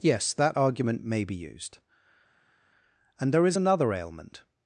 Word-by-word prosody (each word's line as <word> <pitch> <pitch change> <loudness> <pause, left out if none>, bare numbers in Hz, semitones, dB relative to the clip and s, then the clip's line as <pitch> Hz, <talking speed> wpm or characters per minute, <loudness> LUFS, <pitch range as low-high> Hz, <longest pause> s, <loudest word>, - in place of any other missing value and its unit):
Yes, 160 -3 +2
that 150 +1 +1
argument 130 -4 0
may 110 -2 -2
be 100 - -8
used. 85 -4 -13 1.4
And 135 +1 -1
there 165 +3 +5
is 185 +1 +2
another 190 - +2
ailment. 85 -4 -10
130 Hz, 140 wpm, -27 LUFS, 100-160 Hz, 1.4 s, there